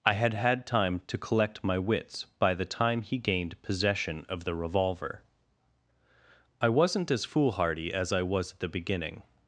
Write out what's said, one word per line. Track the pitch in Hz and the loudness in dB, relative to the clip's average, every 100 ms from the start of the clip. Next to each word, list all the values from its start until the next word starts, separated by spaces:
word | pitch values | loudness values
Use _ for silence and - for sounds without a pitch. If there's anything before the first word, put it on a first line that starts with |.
I | 113 | 2
had | 101 117 | 2 2
had | 107 123 127 | 2 0 0
time | - 117 95 90 - | 0 2 2 0 -4
to | 101 | -8
collect | - 110 107 - | 0 2 2 0
my | 98 92 | -2 0
wits | 95 104 - - - _ | 2 0 -2 -14 -16 _
by | 98 | 2
the | 90 | 2
time | 92 - 117 117 | -4 0 0 0
he | 107 127 | -2 -2
gained | 110 92 85 - | 0 0 -2 -8
possession | - 95 101 101 - 80 - | -6 0 0 0 -4 -6 -8
of | 90 | -6
the | 90 | -4
revolver. | 85 85 95 92 90 - - _ _ _ _ _ _ _ _ _ _ _ - _ _ | -4 0 2 0 -2 -8 -10 _ _ _ _ _ _ _ _ _ _ _ -20 _ _
I | 117 | 2
wasn't | 120 180 208 175 | 4 2 2 0
as | 120 | -2
foolhardy | - 151 139 98 85 80 82 | 0 2 2 2 0 0 -2
as | 95 90 | -2 0
I | 95 | 0
was | 92 95 90 | 2 0 -2
at | - | -6
the | 87 | -6
beginning. | 87 85 92 80 82 - _ | -4 -4 -4 -4 -10 -18 _